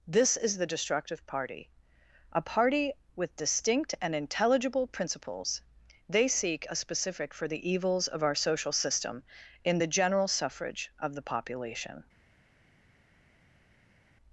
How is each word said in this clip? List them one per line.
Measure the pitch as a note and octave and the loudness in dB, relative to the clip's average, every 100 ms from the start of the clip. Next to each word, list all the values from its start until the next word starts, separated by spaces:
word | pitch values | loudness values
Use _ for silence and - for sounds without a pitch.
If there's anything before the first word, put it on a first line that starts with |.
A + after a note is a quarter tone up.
| - | 4
This | F3+ B3+ | 4 6
is | - A3+ G3 | 4 0 0
the | E3+ | -2
destructive | D#3+ - D3+ - E3 - | -2 0 0 0 -10 -4
party; | C#3 B2 E2 - - _ - - - - | -4 -4 -8 -14 -20 _ -20 -20 -20 -2
a | E3 | -2
party | - - B3 D4 C#4+ - _ | 0 4 4 4 0 -4 _
with | - F3 | -6 -6
distinct | - D3+ - - B3 D#4+ - | -2 -2 0 2 2 0 -4
and | E3+ | -2
intelligible | D3+ D3 - A3+ C4 B3+ C4 B3+ | -2 -2 2 4 4 4 0 -2
principles. | - F3 - - F#2 F2+ - - - - - - | -2 -4 -4 -8 -6 -6 -6 -10 -20 -20 -20 -2
They | G3 C4 | 2 2
seek | - F3+ D#3 - | 2 0 -4 -4
a | |
specific | E3+ - E3+ F#3+ F3+ D3 | -6 -4 -4 -4 -4 -8
for | - D#3 | -4 -4
the | D#3 F3 | -2 0
evils | F#3 F#3 F#3 F3+ | 2 2 2 0
of | D#3 | 0
our | D#3 | 2
social | - F3 D#3 D3 | 2 0 0 0
system | - C#3+ - A2+ A#2+ - - - - | 0 0 0 -2 -8 -12 -20 -20 -4
in | F3 F3 | 0 2
the | D#3+ | 2
general | E3+ F#3 G3 F#3+ | 4 4 4 2
suffrage | - C#3 - D#3+ - - _ | 0 -2 -4 -8 -6 -10 _
of | D3+ | -6
the | C#3+ | -6
population. | - B2 A#2 B2 A#2+ A#2 - D2+ - _ _ _ _ _ _ _ _ _ _ _ _ _ _ _ _ _ _ _ _ _ - | -4 -4 -4 -6 -6 -8 -10 -12 -18 _ _ _ _ _ _ _ _ _ _ _ _ _ _ _ _ _ _ _ _ _ -20